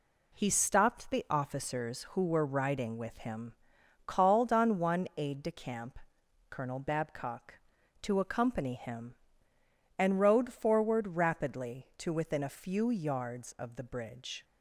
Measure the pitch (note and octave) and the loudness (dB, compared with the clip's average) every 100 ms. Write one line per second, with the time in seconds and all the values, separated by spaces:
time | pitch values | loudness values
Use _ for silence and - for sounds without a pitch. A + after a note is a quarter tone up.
0 | _ _ _ - G3+ - - G3+ A3 - | _ _ _ -2 0 2 4 4 4 2
1 | - B3+ - D3+ C#3 C#3 - B2+ A#2 B2 | -4 -4 0 0 0 -6 -4 -4 -4 -6
2 | - - F3+ D#3+ D3 C#3 C3+ C3+ A2+ A2+ | -6 -2 2 2 2 0 0 -2 -4 -6
3 | A2+ - A#2+ A2 A#2 - _ _ _ _ | -8 -8 -8 -8 -10 -16 _ _ _ _
4 | - - F#3 G#3+ A#3+ A3+ A#3 G3 E3+ F3 | -4 4 6 6 4 4 4 4 2 0
5 | F#3 - D3 C#3 E3 - - A#2+ A#2+ - | -2 -4 -4 -4 -8 -10 -10 -8 -10 -12
6 | - _ _ _ _ - B2+ C3 C#3 D3+ | -20 _ _ _ _ -8 -6 -6 -2 -2
7 | D#3+ - B2+ A#2 - - _ _ _ _ | -2 -6 -8 -8 -14 -20 _ _ _ _
8 | - G3 F#3+ - B3+ G#3+ C3+ B2 - A#2 | -2 0 0 0 0 0 -4 -6 -8 -10
9 | A#2+ - _ _ _ _ _ _ _ - | -12 -18 _ _ _ _ _ _ _ 0
10 | F#3+ F#3+ G3+ A3+ B3 - A3 A3 G#3+ A3 | 2 6 6 6 2 -2 2 4 4 0
11 | G#3 E3 E3+ D#3+ C#3+ C3 B2 B2 - - | 0 2 2 2 -4 -4 -8 -8 -16 -6
12 | F3 D#3+ D#3+ D3 C#3 - - F#3+ A#3 A3+ | -2 -2 0 -2 -2 -6 -4 0 0 0
13 | D3+ C3 B2 B2 A#2 - A#2+ A#2+ B2 B2 | 0 -2 -4 -8 -12 -10 -10 -10 -8 -8
14 | A2+ B2 - - _ _ | -8 -12 -12 -12 _ _